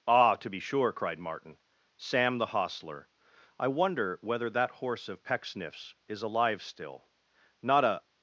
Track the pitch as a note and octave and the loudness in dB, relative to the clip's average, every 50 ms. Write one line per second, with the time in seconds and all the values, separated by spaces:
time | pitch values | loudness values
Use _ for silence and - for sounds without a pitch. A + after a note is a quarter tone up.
0 | _ - A#2+ B2 B2 A2 G2+ - - G#2 F#2+ F2+ - - C#3 C#3 C3 A2 F#2+ - | _ 6 8 8 8 8 6 4 -2 -8 -8 -8 -6 -2 0 2 0 0 0 -2
1 | - F2 E2 D#2+ F2 E2 D#2+ - _ D#2 D2+ _ _ _ _ _ _ _ _ _ | -4 -4 -4 -4 -6 -8 -8 -8 _ -18 -20 _ _ _ _ _ _ _ _ _
2 | - - - B2+ B2 B2 B2+ A#2+ A2 - - G#2 F#2 F2+ - - - D#2+ D2+ C#2+ | -6 0 2 4 4 4 2 0 -2 0 0 -2 0 -2 -4 -10 -10 -10 -12 -12
3 | - _ _ _ _ _ _ - - _ _ - B2+ C3 C3+ D3+ F#3 G3 F3+ C3 | -14 _ _ _ _ _ _ -20 -20 _ _ -2 -2 0 2 2 0 0 2 0
4 | G#2 F#2 F2 - - G#2 A#2 A#2 A#2+ A#2 G#2+ A#2+ B2 B2 - - C3+ B2 A#2+ G#2+ | -2 -2 -4 -6 -4 -4 -2 -2 -2 -2 0 0 0 0 -2 -6 -4 -4 -4 -6
5 | - - F#2+ - _ - B2+ A#2 - - - G2+ F2 D2+ - - - - - _ | -8 -12 -12 -12 _ -4 -4 -4 -4 -10 -10 -8 -8 -8 -10 -14 -18 -18 -20 _
6 | _ - G#2+ G2 A2+ G#2+ G#2+ A2+ A#2+ A#2 G#2+ F2+ - - - - D#2 D2 C2+ B1+ | _ -12 -8 -8 -6 -4 0 2 2 2 0 -2 -8 -16 -14 -14 -14 -14 -14 -16
7 | _ _ _ _ _ _ _ _ _ _ _ _ - B2 C3+ C#3+ C3 A2+ G2 D#2 | _ _ _ _ _ _ _ _ _ _ _ _ 0 4 4 6 6 4 2 0
8 | _ _ _ _ | _ _ _ _